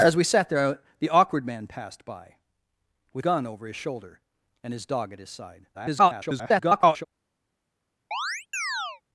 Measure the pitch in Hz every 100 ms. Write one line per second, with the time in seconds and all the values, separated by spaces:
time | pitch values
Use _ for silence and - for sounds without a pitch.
0 | 113 165 165 214 180 151 139 147 _ _
1 | 156 165 185 151 123 117 104 - 104 -
2 | - 95 87 _ _ _ _ _ _ _
3 | _ 131 170 170 120 107 110 104 156 123
4 | 95 80 _ _ _ _ 120 120 - 131
5 | 104 98 95 - 95 87 _ - 151 143
6 | 190 107 160 135 120 196 170 - 170 151
7 | 160 _ _ _ _ _ _ _ _ _
8 | _ 988 1077 - - 1077 1077 932 - 571
9 | _